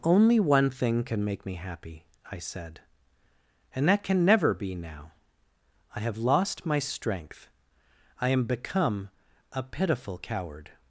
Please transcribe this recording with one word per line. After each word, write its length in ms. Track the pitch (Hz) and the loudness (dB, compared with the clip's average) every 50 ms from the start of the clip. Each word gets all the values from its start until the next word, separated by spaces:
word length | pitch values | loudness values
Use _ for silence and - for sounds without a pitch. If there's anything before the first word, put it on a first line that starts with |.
| - | 4
"Only 360 | 170 175 202 220 226 240 226 | 6 6 8 8 6 6 4
one 320 | 196 151 143 135 139 135 | 4 6 6 6 6 4
thing 320 | 131 - 131 120 117 120 123 | 2 0 0 2 2 0 0
can 200 | - 117 104 104 | 0 -2 0 0
make 220 | 104 101 - - | -2 -2 -4 -6
me 100 | 98 92 | -8 -8
happy," 500 | 85 87 92 87 - - 82 82 80 _ _ _ _ _ - | -6 -8 -8 -10 -10 -10 -14 -14 -14 _ _ _ _ _ -12
I 80 | 101 87 | -12 -10
said, 400 | - - - 92 85 82 82 - _ _ _ _ _ _ _ _ _ _ _ _ _ _ _ _ _ _ - | -10 -10 -10 -10 -12 -12 -14 -18 _ _ _ _ _ _ _ _ _ _ _ _ _ _ _ _ _ _ -4
"and 120 | 131 139 | 0 2
that 140 | 170 196 202 | 2 2 2
can 240 | - - 190 185 175 | 0 0 0 2 6
never 300 | 180 220 208 175 123 95 | 4 4 4 4 0 0
be 180 | 87 101 95 92 | 0 -4 -6 -6
now. 380 | 87 85 80 78 73 73 78 _ _ _ _ _ _ _ _ _ _ _ _ _ _ _ _ - | -6 -8 -10 -12 -14 -16 -18 _ _ _ _ _ _ _ _ _ _ _ _ _ _ _ _ -8
I 40 | 107 | -4
have 180 | 107 117 104 | -4 -4 -4
lost 480 | 113 113 123 135 170 196 - - - - | -2 0 2 2 2 2 -2 -6 -8 -4
my 140 | 160 151 147 | -2 -2 -2
strength; 720 | 143 - - - - 120 98 87 78 - - - - _ _ _ _ _ _ _ _ _ _ _ _ _ _ - | -2 -6 -10 -6 -4 -4 -4 -4 -6 -12 -18 -20 -20 _ _ _ _ _ _ _ _ _ _ _ _ _ _ -4
I 100 | 127 127 | -2 0
am 160 | 131 131 123 | 0 0 0
become 680 | 110 127 123 - - - 190 170 123 104 101 98 - _ _ _ _ _ _ _ _ | 0 -4 -4 -4 -4 -2 0 0 0 -2 -4 -8 -12 _ _ _ _ _ _ _ _
a 100 | - 131 | -10 -10
pitiful 560 | 127 131 - 147 190 175 143 120 - - 92 | -8 -8 -4 -2 0 0 0 -2 -4 -10 -10
coward." 540 | 87 - - 117 98 90 82 73 76 78 - - _ _ _ | -10 -8 -6 -6 -4 -4 -6 -10 -14 -16 -20 -20 _ _ _